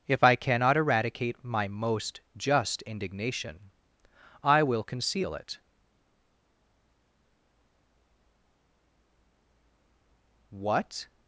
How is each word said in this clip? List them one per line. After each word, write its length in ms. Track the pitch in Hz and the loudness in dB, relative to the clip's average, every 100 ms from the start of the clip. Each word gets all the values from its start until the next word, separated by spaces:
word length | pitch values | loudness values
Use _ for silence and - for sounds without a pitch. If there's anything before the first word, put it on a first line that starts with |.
| - | 0
If 160 | 135 | 6
I 120 | 127 | 6
cannot 420 | 123 - 120 127 147 | 6 2 2 4 4
eradicate 640 | 156 113 117 - 120 - | 2 2 0 -4 -6 -6
my 240 | 123 110 101 | -4 -4 -2
most 540 | 101 113 110 - - _ 107 | -4 -2 -2 -4 -12 _ -6
just 440 | 139 143 110 - | 0 2 0 -8
indignation, 880 | - 107 95 95 113 - - 78 101 _ _ _ _ _ - - | -8 -8 -8 -6 -6 -6 -10 -14 -20 _ _ _ _ _ -20 -4
I 200 | 139 151 | 4 4
will 200 | 147 113 | 4 0
conceal 520 | - 123 - - 85 | -2 -6 -4 -4 -4
it. 240 | 71 - - _ _ _ _ _ _ _ _ _ _ _ _ _ _ _ _ _ _ _ _ _ _ _ _ _ _ _ _ _ _ _ _ _ _ _ _ _ _ _ _ _ _ _ _ _ _ _ _ _ | -6 -12 -18 _ _ _ _ _ _ _ _ _ _ _ _ _ _ _ _ _ _ _ _ _ _ _ _ _ _ _ _ _ _ _ _ _ _ _ _ _ _ _ _ _ _ _ _ _ _ _ _ _
What? 600 | 98 101 113 - - - _ | -6 0 0 -2 -14 -16 _